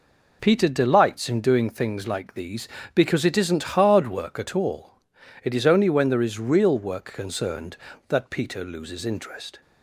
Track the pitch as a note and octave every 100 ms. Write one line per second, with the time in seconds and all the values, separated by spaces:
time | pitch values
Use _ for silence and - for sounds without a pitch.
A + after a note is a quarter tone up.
0 | _ _ _ _ G#3 A3 E3+ C3+ B2+ F#3
1 | D3+ - - A#2 A2 B2 A2+ - A#2 G2+
2 | G2 G2 F#2 - F2+ A2+ - - - -
3 | D#3+ D#3+ F3 G#3 F3 F3 - - G3+ G#3
4 | B2+ F#2+ D#2+ - - F#3 D#3+ D2+ - _
5 | _ _ - - B2+ A#2+ C3+ F#3 G3+ C#3+
6 | C#3 B2 A#2 G#2+ A2+ E3+ G#3 B2+ G2+ F#2
7 | - - G2 - G#2 D#2+ E2 - - -
8 | _ C#3 - - A#2 G2+ F2+ E2 D#2 F2
9 | A2+ G2+ - - - - _ _